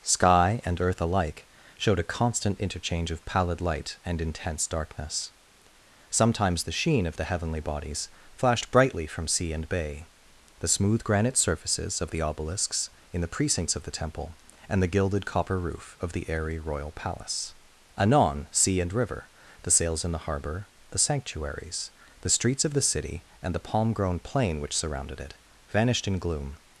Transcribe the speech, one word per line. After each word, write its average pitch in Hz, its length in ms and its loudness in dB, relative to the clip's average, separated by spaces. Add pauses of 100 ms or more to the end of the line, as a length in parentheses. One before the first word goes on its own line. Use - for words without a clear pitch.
Sky 90 640 6
and 87 160 0
earth 90 180 2
alike 85 480 0 (300)
showed 101 220 4
a 101 100 -2
constant 113 500 0
interchange 85 520 -2
of 80 140 -6
pallid 87 360 0
light 82 420 -2
and 87 160 -2
intense 80 460 -4
darkness. - 640 -6 (800)
Sometimes 104 540 2
the - 80 -6
sheen 139 340 2
of 80 120 -4
the 80 60 -4
heavenly 80 360 -2
bodies 76 500 -6 (240)
flashed - 380 2
brightly 123 340 6
from 80 220 -6
sea 82 260 0
and 78 160 -4
bay, 78 360 -4 (540)
the - 80 -4
smooth 104 360 2
granite 110 340 2
surfaces - 640 -2
of 78 100 -4
the 80 100 -4
obelisks 78 680 -2 (220)
in 87 100 -2
the 85 60 -2
precincts - 480 -2
of 87 80 -8
the - 80 -10
temple, 82 440 -8 (340)
and 95 120 4
the 92 60 4
gilded 98 380 2
copper 92 340 -2
roof - 420 -8
of 87 120 -6
the - 160 -6
airy 80 300 -2
royal 73 320 -6
palace, - 640 -8 (420)
anon 101 540 4
sea 95 280 4
and 87 140 -2
river, - 360 -4 (340)
the - 80 -2
sails 82 320 2
in 85 80 -2
the 80 140 -4
harbor, 76 440 -6 (200)
the - 100 -6
sanctuaries, - 920 -4 (300)
the - 80 -4
streets - 360 2
of 151 80 -2
the 139 80 2
city, 76 420 -2 (180)
and 87 120 -2
the - 60 -2
palm 110 340 2
grown 92 260 0
plain 92 400 0
which 71 180 -4
surrounded 69 420 -6
it 69 160 -12 (320)
vanished 113 400 2
in 95 100 0
gloom. 73 400 -4 (240)